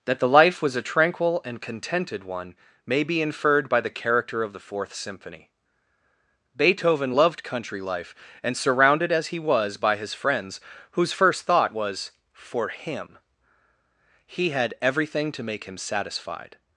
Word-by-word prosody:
That 130 +1 -1
the 125 - +2
life 160 +6 +8
was 145 -4 -1
a 120 - -1
tranquil 170 +4 +2
and 120 -2 -10
contented 145 - -5
one 90 -1 -10 0.3
may 135 +4 +1
be 165 +1 -1
inferred 150 -2 +2
by 120 -1 +4
the - - -6
character 115 -1 0
of 110 -2 -5
the 95 - -13
Fourth 100 0 -8
Symphony. - - -11 1.1
Beethoven 165 -9 +3
loved 155 +4 +4
country 115 -5 -7
life, 95 -2 -7 0.3
and 125 +1 -3
surrounded 140 +6 +4
as 160 -2 +1
he 170 - -6
was 105 -10 0
by 105 -1 +2
his 105 -1 -7
friends, 95 -9 -2 0.3
whose 175 0 0
first 185 -3 +3
thought 175 -10 +3
was 105 -3 -5 0.2
for - - -6
him, - - -10 1.1
he 180 -1 -1
had 125 -5 -1
everything 150 +3 0
to 130 - -9
make 110 -2 -7
him 95 -1 -14
satisfied. - - -6
130 Hz, 155 wpm, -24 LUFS, 110-160 Hz, 1.1 s, life